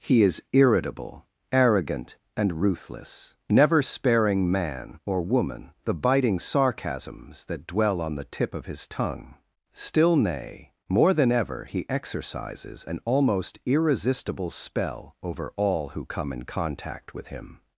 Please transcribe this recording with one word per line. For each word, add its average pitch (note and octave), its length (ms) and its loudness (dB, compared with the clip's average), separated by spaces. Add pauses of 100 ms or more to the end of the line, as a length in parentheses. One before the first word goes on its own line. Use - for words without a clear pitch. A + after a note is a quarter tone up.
He A#2 200 6
is F#2 180 2 (100)
irritable, E2+ 760 2 (240)
arrogant G2+ 640 2 (200)
and F#2 240 0
ruthless; - 760 -4 (160)
never C#3+ 320 6
sparing G#2+ 680 2
man C#2+ 560 -4
or F#2 160 -2
woman E2+ 520 -2 (120)
the A2 80 0
biting A#2+ 460 2
sarcasms C#2+ 1040 -4
that D#2+ 220 -8
dwell G2 340 0
on D#2+ 140 -2
the C#2+ 100 -6
tip - 300 -4
of D2+ 100 -8
his - 220 -8
tongue, D#2+ 480 -6 (360)
still E3 460 2
nay, C#2 560 -2 (160)
more C#3 240 6
than C3 180 4
ever C#2 320 -2
he - 240 -4
exercises A1 960 -6
an E2 220 -6
almost A#2+ 580 0
irresistible B2 840 0
spell - 720 -6
over D#2+ 340 -6
all F#2 400 0
who D2 80 -4
come D2 260 -4
in B1+ 120 -6
contact - 720 -6
with - 140 -10
him. A1+ 340 -12 (160)